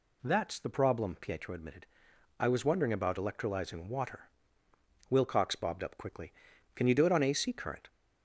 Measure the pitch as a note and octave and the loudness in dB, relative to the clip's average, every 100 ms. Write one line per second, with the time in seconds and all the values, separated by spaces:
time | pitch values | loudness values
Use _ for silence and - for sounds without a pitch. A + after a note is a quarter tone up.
0 | _ _ B2 A2+ A2+ - - - C3+ A#2 | _ _ 0 0 0 -6 -6 2 4 4
1 | G2+ E2+ - E2+ - F2 D#2 F2+ - _ | -2 -4 -6 -6 -6 -10 -10 -14 -20 _
2 | _ _ _ _ A#2+ B2 C3 F#3 C3 G#2 | _ _ _ _ 2 2 2 2 2 2
3 | F#2 F#2 G2+ - A2+ G2 F2 E2+ F2+ C3 | 0 0 -4 -2 -4 -2 -4 -8 -8 -6
4 | B2 - - _ _ _ _ _ _ _ | -6 -8 -20 _ _ _ _ _ _ _
5 | _ C3 B2+ G#2+ F#2 - F#2 E2+ F2+ - | _ 2 4 2 2 -2 -4 -4 -8 -8
6 | F#2+ - - _ - - _ - B2 B2 | -14 -12 -14 _ -20 -20 _ 0 4 6
7 | E3+ E3+ C3+ C#3+ - - - D2 - _ | 4 4 2 0 -4 -4 -8 -10 -16 _
8 | _ _ | _ _